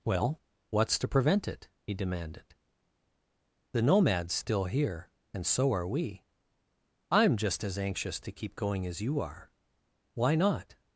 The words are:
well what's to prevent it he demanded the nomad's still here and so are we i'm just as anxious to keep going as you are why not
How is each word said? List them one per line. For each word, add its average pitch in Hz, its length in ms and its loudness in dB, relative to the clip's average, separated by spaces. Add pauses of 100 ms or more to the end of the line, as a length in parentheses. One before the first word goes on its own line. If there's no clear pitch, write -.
well 107 380 0 (300)
what's 107 280 0
to 120 100 -2
prevent 147 400 2
it - 200 -10 (180)
he 104 60 -4
demanded 90 640 -4 (1160)
the 113 100 2
nomad's 117 500 4
still 101 320 -2
here 92 460 -2 (240)
and 92 100 -4
so 131 280 0
are 90 140 -2
we 110 360 -4 (880)
i'm 180 260 6
just 98 260 0
as 98 140 -4
anxious 98 440 -4
to - 120 -8
keep - 220 -10
going 98 320 -2
as 87 140 -6
you 135 200 -2
are 76 300 -10 (640)
why 127 200 2
not 160 420 0 (180)